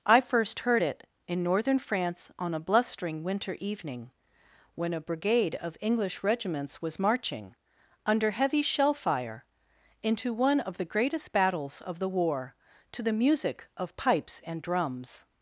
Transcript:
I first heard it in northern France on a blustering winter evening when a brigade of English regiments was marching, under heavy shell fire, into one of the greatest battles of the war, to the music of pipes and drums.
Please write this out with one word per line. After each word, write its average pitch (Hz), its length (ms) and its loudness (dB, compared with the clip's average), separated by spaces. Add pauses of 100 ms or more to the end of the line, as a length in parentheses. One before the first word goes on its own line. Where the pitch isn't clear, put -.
I 233 140 8
first 233 420 0
heard 240 220 2
it 156 240 -2 (220)
in 175 160 0
northern 208 340 2
France 180 640 -4
on 175 140 -2
a 156 60 -2
blustering 175 640 0
winter 190 380 -4
evening 143 520 -8 (640)
when 170 200 -2
a 160 80 -2
brigade 175 540 0
of 170 260 -6
English 220 420 0
regiments 180 580 -2
was 160 180 -4
marching, 190 540 -2 (520)
under 214 260 2
heavy 269 320 2
shell 285 320 2
fire, 127 500 -2 (600)
into 220 280 0
one 269 280 2
of - 180 -6
the 185 60 0
greatest 254 480 -2
battles 180 480 0
of 170 180 -8
the 190 100 -2
war, 165 460 0 (380)
to - 100 -8
the 220 100 0
music 226 540 2 (100)
of 175 200 -6
pipes - 480 0
and 165 180 -6
drums. 151 600 -4 (180)